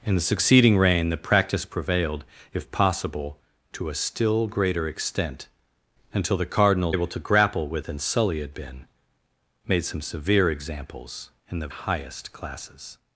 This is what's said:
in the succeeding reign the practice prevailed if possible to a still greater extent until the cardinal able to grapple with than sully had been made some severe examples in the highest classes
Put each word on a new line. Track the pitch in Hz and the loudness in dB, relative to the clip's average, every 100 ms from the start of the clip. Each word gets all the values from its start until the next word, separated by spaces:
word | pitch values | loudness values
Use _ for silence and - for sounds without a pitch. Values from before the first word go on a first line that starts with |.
in | - | 2
the | 95 | 0
succeeding | - 104 - 127 120 101 | 0 0 6 8 8 6
reign | 92 87 82 | 6 4 0
the | 82 | -2
practice | - 101 - 92 | 4 4 4 -4
prevailed | - 95 78 90 80 76 - - - | -4 -6 -2 0 0 -6 -12 -20 -8
if | 90 - | -8 -8
possible | - 98 90 - 76 73 73 _ _ _ | 2 2 2 -6 -6 -8 -10 _ _ _
to | - 80 | -8 -6
a | |
still | 73 - - 110 110 110 | -4 -6 0 2 2 0
greater | 104 95 85 80 | 0 0 0 -4
extent | - - - 82 69 - _ _ _ _ _ _ | -6 -6 -2 -4 -6 -18 _ _ _ _ _ _
until | 104 87 92 | -4 0 -2
the | 87 | 0
cardinal | - 101 95 87 | 4 4 4 0
able | 87 85 | 0 -2
to | 87 | -6
grapple | - 104 104 90 76 | 2 4 4 0 -4
with | 80 | -6
than | - 73 | -6 -8
sully | - - 107 78 | -2 0 0 0
had | 71 | -6
been | 69 67 67 - _ _ _ _ _ _ _ - | -10 -12 -14 -18 _ _ _ _ _ _ _ -2
made | 90 | -2
some | 82 80 | 0 -8
severe | - 82 76 101 87 | -8 -6 2 4 4
examples | 71 73 73 67 62 62 - - _ _ | 0 -8 -10 -10 -14 -14 -16 -16 _ _
in | 87 | -6
the | 76 | -6
highest | - - 85 65 - - | -6 -4 -4 -6 -14 -16
classes | - 76 67 - 71 - - _ | -12 -12 -10 -16 -18 -20 -20 _